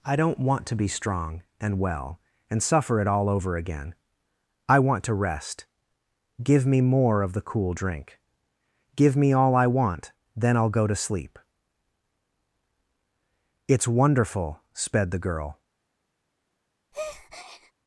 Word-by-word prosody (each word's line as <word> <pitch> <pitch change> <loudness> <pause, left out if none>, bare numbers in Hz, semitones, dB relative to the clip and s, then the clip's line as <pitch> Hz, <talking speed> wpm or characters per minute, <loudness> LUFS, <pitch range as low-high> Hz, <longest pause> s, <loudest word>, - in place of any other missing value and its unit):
"I 140 0 -1
don't 160 +2 +1
want 135 0 0
to 120 - -4
be 105 -2 -1
strong 85 -4 -5 0.2
and 105 -2 -3
well 85 -4 -5 0.3
and 110 0 -2
suffer 125 -5 +2
it 100 - 0
all 100 0 +1
over 95 -3 -2
again. 85 -1 -9 0.7
I - - +7
want 135 0 +1
to 115 - -1
rest. 100 -7 -5 0.8
Give 140 +1 +4
me 135 -1 +3
more 125 -5 +3
of 95 -2 -3
the 105 - -4
cool 95 -4 -3
drink. 85 -5 -8 0.8
Give 145 -1 +5
me 140 -1 +4
all 130 -1 +4
I 125 0 +5
want, 120 - -1 0.2
then 120 +1 +2
I'll 110 -1 +2
go 110 -1 +1
to 105 - -1
sleep." - - -5 2.3
"It's 135 -2 +3
wonderful," 115 - +1
sped 100 -5 -1
the 95 - -4
Girl. 80 -5 -7
105 Hz, 135 wpm, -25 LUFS, 90-130 Hz, 2.3 s, I